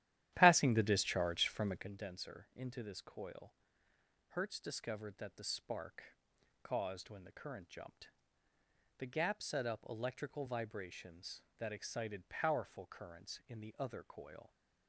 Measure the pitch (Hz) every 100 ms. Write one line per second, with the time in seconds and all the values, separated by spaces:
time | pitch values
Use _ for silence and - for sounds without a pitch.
0 | _ _ _ - 180 170 135 113 104 98
1 | - 92 87 87 - - 104 92 110 101
2 | 101 90 - - - - 127 123 107 92
3 | - - 95 - - _ _ _ _ _
4 | _ _ _ - 202 - - - - 107
5 | 104 95 104 - 101 - - 107 85 -
6 | - _ _ _ _ _ - 123 95 92
7 | - 101 87 - 151 120 85 - - _
8 | - _ _ _ _ _ _ _ _ _
9 | 127 147 175 208 - 147 120 110 - 110
10 | 123 - 143 147 131 117 110 107 90 -
11 | 92 85 - - _ _ 110 104 - -
12 | 110 101 - - 160 139 101 - 90 -
13 | 92 85 - - - 113 107 - 135 95
14 | - - 71 78 - _ _ _